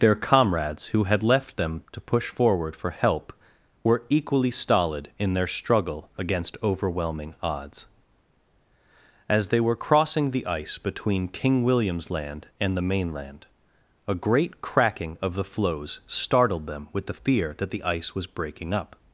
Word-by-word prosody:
Their 110 -2 +7
comrades 85 - +3
who 110 -1 +1
had 105 +2 +2
left 130 +4 +3
them 80 -2 -3
to - - -12
push 120 -1 0
forward 90 -10 +2
for - - -4
help - - 0 0.5
were 115 +1 +3
equally 140 -3 +2
stolid 80 -11 +2
in 100 -2 0
their 90 0 +1
struggle - - 0
against 90 -2 -2
overwhelming 85 -6 -2
odds. 75 -4 -5 1.4
As 105 -2 +3
they 115 - +3
were 115 0 +2
crossing 150 +2 +3
the 130 -1 -3
ice 80 -4 -3
between 95 -3 -2
King 130 +6 +1
William's 105 -10 +1
Land 75 -1 -6
and 95 -2 +1
the 90 0 -1
mainland, 75 -7 -4 0.6
a - - +1
great - - +1
cracking 80 0 +1
of 95 -2 -2
the 100 +1 -2
floes 90 -7 -3
startled 105 -12 +3
them 75 0 -9
with 100 - -4
the - - -8
fear 105 - +1
that - - -4
the - - -6
ice 85 -1 -2
was 95 -3 -3
breaking 85 -1 -7
up. 105 -6 -3
95 Hz, 155 wpm, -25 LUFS, 80-115 Hz, 1.4 s, Their